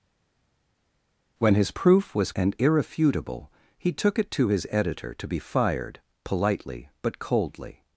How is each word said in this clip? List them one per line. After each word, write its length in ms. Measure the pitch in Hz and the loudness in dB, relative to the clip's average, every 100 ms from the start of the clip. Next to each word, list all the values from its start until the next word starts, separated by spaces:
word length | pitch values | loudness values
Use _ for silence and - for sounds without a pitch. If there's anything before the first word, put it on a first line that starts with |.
| _ _ _ _ _ _ _ _ _ _ _ _ _ _ | _ _ _ _ _ _ _ _ _ _ _ _ _ _
When 140 | 110 | 4
his 180 | 101 98 | 4 2
proof 460 | - 180 190 - | 2 4 4 4
was 160 | 107 92 | -2 -2
and 220 | - 95 - | 0 -2 2
irrefutable, 920 | 135 160 - - 156 90 123 - - _ _ _ | 0 2 -2 0 0 0 -6 -10 -12 _ _ _
he 140 | 180 | -4
took 260 | 147 208 214 | 0 -2 0
it 120 | 202 | -4
to 160 | - 117 | 0 2
his 180 | 101 - | 0 0
editor 440 | 107 92 76 60 | -2 0 -4 -10
to 140 | - 73 | -10 -6
be 100 | 73 | -6
fired, 640 | - 139 107 71 57 - _ _ | -4 -2 0 -2 -6 -14 _ _
politely 680 | - 92 101 98 - 62 62 _ | -6 0 0 -2 -6 -12 -14 _
but 180 | 117 - | -6 -6
coldly. 640 | - 120 82 - 58 - _ | -2 0 0 -8 -16 -16 _